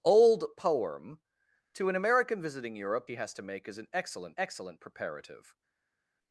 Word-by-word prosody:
OLD 455 0 +9
POEM. 485 +2 -2 0.5
To 195 - -2
an 190 - +2
American 225 +2 +4
visiting 135 -8 -7
Europe, 100 -1 -3
he - - -10
has - - -6
to - - -12
make 95 +1 -10
is 110 0 -11
an 110 - -12
excellent 180 0 -5
excellent 185 0 -6
preparative. 480 -3 -11
190 Hz, 150 wpm, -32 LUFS, -, 0.5 s, OLD